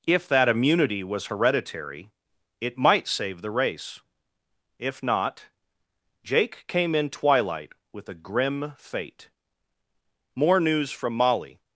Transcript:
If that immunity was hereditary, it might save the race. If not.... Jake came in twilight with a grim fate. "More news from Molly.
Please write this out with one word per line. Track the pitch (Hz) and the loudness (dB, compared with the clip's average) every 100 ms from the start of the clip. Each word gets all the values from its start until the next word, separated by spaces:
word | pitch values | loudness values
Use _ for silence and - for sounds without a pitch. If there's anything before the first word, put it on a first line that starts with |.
If | - 175 - | 0 -2 2
that | 135 123 | 4 4
immunity | 117 131 170 139 101 | 4 2 2 2 -2
was | 95 101 - | -4 -6 -4
hereditary, | 101 120 139 - 85 73 71 104 _ _ _ _ _ | 0 2 2 -4 -12 -10 -14 -18 _ _ _ _ _
it | 165 165 | -8 2
might | 143 196 - | 4 4 0
save | - 101 87 | -6 -6 -6
the | 104 | -4
race. | 113 131 80 - - _ _ _ _ _ _ _ _ | -2 -2 -4 -14 -18 _ _ _ _ _ _ _ _
If | 127 131 | -8 -4
not.... | 127 104 104 - - _ _ _ _ _ _ _ | -2 0 0 -6 -20 _ _ _ _ _ _ _
Jake | - 139 214 - - | 0 0 0 -6 -4
came | 180 175 | -2 0
in | 156 147 | 0 -2
twilight | - 143 135 101 80 76 - _ | 0 2 4 2 -4 -10 -20 _
with | 104 - | -14 -12
a | |
grim | 85 85 110 135 143 147 139 | -14 -4 -2 -2 -4 -8 -12
fate. | - 110 80 _ - _ _ _ _ _ _ _ _ _ _ | -8 -8 -8 _ -20 _ _ _ _ _ _ _ _ _ _
"More | - 156 185 | -2 2 4
news | 160 156 139 | 2 0 -2
from | - 123 | -4 -4
Molly. | 117 127 110 71 71 _ | 2 2 2 -2 -16 _